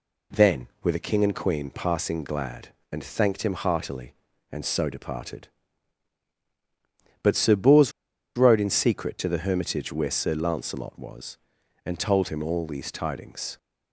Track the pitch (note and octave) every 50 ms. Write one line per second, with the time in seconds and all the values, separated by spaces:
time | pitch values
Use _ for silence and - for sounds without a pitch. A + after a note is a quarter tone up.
0 | _ _ _ _ _ _ - - G#2 G2 E2 C2 B1 - _ _ - F#2 D#2+ E2+
1 | - - A2 G#2 G#2 G2+ F#2+ - - G2 E2 D2 C#2+ C#2+ - - - F2+ E2+ D#2+
2 | - - E2 E2 D2+ - D2+ D2 C#2 B1 B1 A#1+ - - _ _ _ _ - D2+
3 | C#2+ - - - G#2+ G2+ F#2+ - - G#2 F#2 - - F#2+ E2+ D#2+ - - C#2+ C2
4 | B1 C2 _ _ _ _ _ _ _ _ - D2+ C#2+ - - - D#2+ D2 C2 C2+
5 | - - C2 A#1+ A#1 - - G#1+ - _ _ _ _ _ _ _ _ _ _ _
6 | _ _ _ _ _ _ _ _ _ _ _ _ _ _ _ _ _ _ _ _
7 | _ _ _ _ - G#2 - - - - G#2+ G2 F#2+ B2+ D3 D3+ C#3+ - - _
8 | _ _ _ _ _ _ _ A#2+ B2+ B2 A2+ G#2+ G#2 G2+ - - - B2 A2 -
9 | - D2+ - - - F2 E2+ D#2+ D#2+ G2 F#2+ F2+ E2+ - - D#2 C#2 - D#2 D#2
10 | D2+ C#2 - - - E2+ D#2+ D#2 E2 E2+ E2 C#2 - - - C#2 A1+ G1+ _ -
11 | B1 G#1+ G#1+ A#1 - - - _ _ _ _ _ _ _ _ _ _ F2 F2+ E2
12 | - G#2 G2+ G2 F#2 - D#2+ D2+ D2+ D#2+ E2+ F2 E2 D#2 D2+ C#2 C2+ - - -
13 | E2+ D#2 D2 - - - - - - - - _ _ _ _ _ _ _